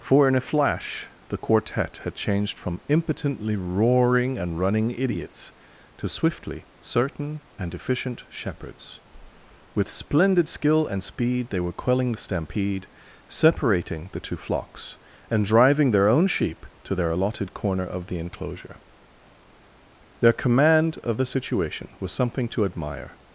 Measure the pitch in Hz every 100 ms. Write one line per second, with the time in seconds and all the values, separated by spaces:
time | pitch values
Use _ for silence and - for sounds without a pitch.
0 | - 139 135 131 - 151 135 90 - -
1 | - - - 104 - 110 - - 87 -
2 | 87 - - 101 101 - - 87 - 156
3 | 170 147 143 135 107 104 90 92 117 127
4 | 123 123 127 127 90 82 92 107 113 120
5 | 131 90 78 - - - - - - -
6 | 98 - 160 - - 73 - - - -
7 | 139 - 147 151 _ - 87 85 - 127
8 | 127 120 - - 98 - 60 - - -
9 | - - - - - - - - 98 -
10 | - 143 196 180 160 - 147 156 156 98
11 | - - 123 123 120 92 87 - - 127
12 | 127 110 - 90 78 104 98 95 - -
13 | - - - - 160 - 123 92 - 80
14 | 87 98 - 85 - 78 - - - -
15 | - - - 110 101 110 127 147 139 101
16 | 101 131 185 - 92 80 - - - 90
17 | 85 85 98 - 95 - 104 95 92 92
18 | 87 87 85 - 80 82 - - - -
19 | - - - - - - - - - -
20 | - - 117 - 123 120 151 160 165 -
21 | - 113 131 135 - 110 80 - - -
22 | 92 - 123 131 120 - 101 90 76 67
23 | 62 - -